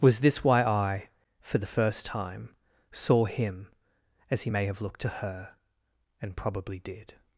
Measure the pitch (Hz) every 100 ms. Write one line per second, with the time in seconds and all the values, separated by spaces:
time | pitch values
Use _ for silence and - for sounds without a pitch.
0 | 135 113 143 - 139 123 120 104 98 98
1 | - _ _ _ - 110 101 - 110 107
2 | - 110 92 98 113 _ _ _ _ -
3 | - 120 110 - 107 92 98 _ _ _
4 | _ _ _ 127 127 104 101 98 101 -
5 | 113 - 101 92 92 _ _ _ _ _
6 | _ _ 104 92 - 101 92 95 - 92
7 | - - _